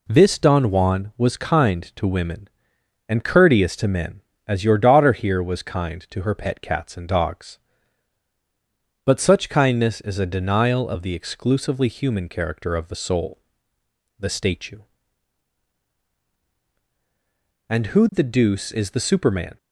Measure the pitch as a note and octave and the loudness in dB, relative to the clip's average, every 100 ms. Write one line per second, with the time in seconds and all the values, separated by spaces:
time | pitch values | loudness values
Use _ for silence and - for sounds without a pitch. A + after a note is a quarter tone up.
0 | - A2+ G3+ - D3+ C#3+ B2 F#2+ F#2 F#2+ | 2 4 4 4 2 2 2 2 0 0
1 | G2+ - B2 - - D#3+ A#2+ F2+ - - | -6 -2 -2 -2 -2 2 2 0 -8 -6
2 | G2 F#2 E2+ E2 G2 _ _ _ _ _ | -4 -2 -4 -8 -16 _ _ _ _ _
3 | - A2+ - F3 F3+ A#2 G2 - G#2+ F2+ | -6 -4 2 4 6 4 2 -2 -4 -4
4 | - - _ _ - G2 G#2+ G#2+ A#2+ C#3+ | -6 -12 _ _ -6 -2 2 4 6 6
5 | D3 - G2+ F#2 F2+ F2+ - F#2 E2+ F2 | 6 0 -2 -2 -2 -6 -6 -6 -6 -10
6 | - G2+ F#2+ G2+ F#2+ - - D#2 - - | -12 -8 -6 -4 -6 -8 -6 -6 -6 -16
7 | E2+ F#2 D#2+ - - - _ _ _ _ | -2 -2 -2 -6 -20 -20 _ _ _ _
8 | _ _ _ _ _ _ _ _ _ _ | _ _ _ _ _ _ _ _ _ _
9 | - - - G3 - D#3 C3+ A#2+ A2+ G#2+ | 4 4 4 4 4 2 2 2 0 -2
10 | G#2 F#2+ F#2 F#2 F#2 G2+ A#2+ B2+ A#2 F#2 | -8 -4 -4 -2 0 2 2 0 -2 -6
11 | F#2 E2+ - - B2 C3 - C3 B2+ - | -6 -8 -10 -6 -2 0 -2 -2 -2 -2
12 | C3+ G#2 F2 - E2 - F2+ E2+ E2 - | -4 -4 -6 -6 -6 -6 -4 -4 -6 -12
13 | - F2+ D#2+ - _ _ _ _ _ _ | -4 -4 -4 -12 _ _ _ _ _ _
14 | _ _ G2+ - G2+ F2 - G#2 _ _ | _ _ -8 -2 -4 -4 -10 -18 _ _
15 | _ _ _ _ _ _ _ _ _ _ | _ _ _ _ _ _ _ _ _ _
16 | _ _ _ _ _ _ _ _ _ _ | _ _ _ _ _ _ _ _ _ _
17 | _ _ _ _ _ _ _ A2+ G#2 G3 | _ _ _ _ _ _ _ -4 0 2
18 | A3 - C3 B2+ A2 G2 - A2 G2+ A#2+ | 2 0 -2 2 2 0 -6 -6 -6 -6
19 | - F#3+ B2 F#2+ E2 - _ | -2 0 0 -2 -6 -14 _